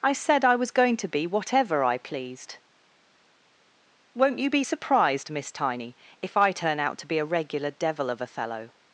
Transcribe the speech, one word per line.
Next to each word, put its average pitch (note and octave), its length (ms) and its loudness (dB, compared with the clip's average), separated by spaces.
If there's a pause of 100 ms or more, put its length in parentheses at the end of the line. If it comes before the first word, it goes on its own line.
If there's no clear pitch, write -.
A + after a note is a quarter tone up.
I C#4 100 2
said C#4 300 2
I B3 120 6
was A#3+ 160 -2
going B3 260 4
to G3+ 100 -6
be D#3 200 -2
whatever F#3+ 560 0
I B2 160 2
pleased. B2+ 560 -10 (1600)
"Won't B3 280 2
you C4+ 100 0
be C#4 140 2
surprised, F#3 640 0
Miss D3 240 -8
Tiny, B2 420 -4 (280)
if F#3 120 -10
I G3+ 160 4
turn D#3 300 -2
out C#3+ 180 -2
to D3 80 -16
be D#3+ 120 -2
a D3+ 80 0
regular D3+ 440 -4
devil D3+ 380 -2
of B2 140 -4
a B2 40 -4
fellow?" A2+ 440 -8 (220)